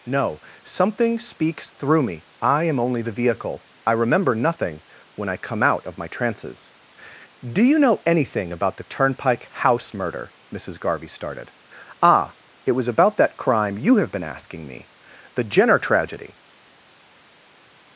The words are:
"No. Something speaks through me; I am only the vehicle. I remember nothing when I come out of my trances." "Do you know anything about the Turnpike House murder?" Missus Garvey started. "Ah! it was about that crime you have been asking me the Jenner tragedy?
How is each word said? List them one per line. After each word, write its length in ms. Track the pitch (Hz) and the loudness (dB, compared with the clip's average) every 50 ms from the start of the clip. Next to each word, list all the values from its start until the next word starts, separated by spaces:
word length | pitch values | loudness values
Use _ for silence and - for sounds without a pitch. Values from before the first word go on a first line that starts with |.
| _ | _
"No. 340 | 120 135 139 107 95 78 78 - - - - _ | -2 -2 -2 -2 -2 -4 -8 -16 -20 -20 -20 _
Something 560 | - - - 180 214 208 - 233 233 233 226 | -12 -2 0 0 0 2 0 0 0 0 -2
speaks 500 | - - - _ 156 160 165 - - - | -6 -10 -4 _ -2 -2 -2 -4 -10 -12
through 320 | - - 147 135 156 160 | -10 -6 0 2 4 4
me; 240 | 135 104 85 78 - - _ - | 2 0 -4 -8 -12 -20 _ -2
I 220 | 117 123 139 151 170 | 0 2 2 2 2
am 160 | 165 147 127 | 0 0 0
only 240 | 120 127 123 120 110 | 0 0 -2 -2 -4
the 80 | 117 | -4
vehicle. 580 | 101 123 120 120 113 - - 92 71 69 _ _ _ _ _ | -4 0 0 0 0 0 -4 -8 -8 -8 _ _ _ _ _
I 60 | 113 | 0
remember 420 | 117 113 117 117 143 190 190 139 117 | 2 2 2 2 2 2 2 2 0
nothing 480 | 110 123 160 165 - 104 87 76 78 - - - - - _ _ | 2 0 0 0 0 -4 -4 -4 -10 -16 -20 -20 -20 -20 _ _
when 160 | - 104 98 | -8 -6 -4
I 80 | 92 | -6
come 240 | - - - 117 107 | -6 -6 -8 -2 2
out 240 | 120 - 113 78 - | 2 2 2 0 -4
of 140 | 87 90 - | -10 -10 -10
my 80 | 85 | -10
trances." 680 | 82 - - 123 117 113 - - 65 62 - - - - - - _ _ - - - - - - - - _ - | -10 -4 -2 -2 -2 -2 -4 -10 -14 -14 -14 -20 -20 -20 -20 -20 _ _ -20 -20 -20 -20 -20 -20 -20 -20 _ -12
"Do 140 | 123 117 170 | -4 0 2
you 160 | 240 254 302 | 4 4 6
know 240 | 320 285 254 202 - - | 6 4 4 4 2 2
anything 480 | 170 170 170 135 - - 113 95 85 | 2 2 2 2 0 -2 -4 -4 -4
about 260 | 87 85 98 95 - | -4 -2 -2 -2 -2
the 60 | - - | -4 -12
Turnpike 640 | _ - - 135 135 131 - - 135 120 - - - | _ -2 0 0 0 0 0 0 0 0 0 -4 -18
House 420 | - - - 135 120 120 - - | -10 0 2 2 2 2 -2 -8
murder?" 400 | - 98 95 85 - 65 58 - - - _ _ | -6 -6 -6 -4 -6 -8 -12 -12 -16 -20 _ _
Missus 280 | 110 98 - - 85 80 | -12 -10 -10 -10 -12 -4
Garvey 300 | - 95 82 76 80 78 | -2 -2 -2 -2 -6 -12
started. 440 | - - - 76 69 62 58 - _ _ _ - - - - - - _ | -12 -10 -10 -10 -10 -10 -14 -16 _ _ _ -20 -20 -20 -20 -20 -4 _
"Ah! 320 | - 175 160 104 76 - - _ _ _ - _ _ | 4 6 6 4 2 -2 -10 _ _ _ -20 _ _
it 80 | 135 | -2
was 160 | 117 127 120 120 | 0 0 0 0
about 300 | 113 156 175 208 202 - | 2 4 4 4 4 2
that 180 | 143 - - | 2 2 0
crime 400 | - - - 120 110 107 101 101 | -2 0 2 2 2 2 0 -2
you 220 | 104 131 208 254 214 | -2 2 4 4 4
have 140 | 156 98 | 2 0
been 120 | - 95 85 | -4 -8 -8
asking 420 | 78 69 - - - - 82 80 | -8 -10 -12 -14 -14 -14 -14 -12
me 220 | 69 64 57 - - _ _ - - - - - - _ | -14 -14 -16 -18 -20 _ _ -20 -20 -20 -20 -20 -8 _
the 100 | - 117 | -6 -4
Jenner 340 | 104 - 180 226 247 185 123 | 2 4 4 6 6 4 2
tragedy? 600 | - - 113 92 80 80 82 - - - - _ _ _ _ _ _ - - - _ _ _ _ _ _ _ - _ _ _ _ _ _ _ _ - _ _ - _ _ - | 4 2 2 2 2 -2 -8 -12 -14 -18 -20 _ _ _ _ _ _ -20 -20 -20 _ _ _ _ _ _ _ -20 _ _ _ _ _ _ _ _ -20 _ _ -20 _ _ -20